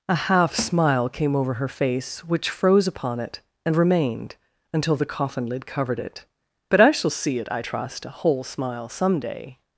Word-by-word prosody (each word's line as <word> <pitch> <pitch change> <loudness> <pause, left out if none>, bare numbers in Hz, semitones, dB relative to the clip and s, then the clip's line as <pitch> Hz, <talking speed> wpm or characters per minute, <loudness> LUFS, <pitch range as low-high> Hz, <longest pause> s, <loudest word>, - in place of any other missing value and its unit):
A 185 - +4
half 180 +1 +3
smile 140 -8 +2
came 140 +2 -1
over 130 -2 0
her 135 +4 -3
face, 130 +1 -3
which 170 -1 -1
froze 190 +1 +4
upon 125 -9 -4
it, 115 - -8 0.2
and 165 -1 +1
remained, 170 -8 +1 0.4
until 155 0 +1
the 150 +1 -1
coffin 135 -4 -4
lid 125 +2 -6
covered 130 -4 -3
it. - - -10 0.4
But 190 - +7
I 235 +6 +10
shall 175 - 0
see 145 -3 -2
it, 115 - -8
I - - -3
trust, - - -6
a - - -11
whole 130 -1 0
smile 120 -3 -6
some 185 -4 0
day. 130 +2 -10
140 Hz, 190 wpm, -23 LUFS, 130-170 Hz, 0.4 s, I